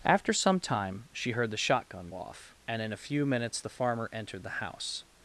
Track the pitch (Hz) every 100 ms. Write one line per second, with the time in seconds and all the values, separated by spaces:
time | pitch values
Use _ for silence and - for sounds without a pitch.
0 | - 196 - 220 196 185 - 113 95 98
1 | 120 - 123 113 117 107 - 127 - 92
2 | 87 90 - - - - - 113 110 104
3 | - 147 143 123 117 - - - 123 117
4 | 113 110 101 98 - - 101 - - -
5 | - -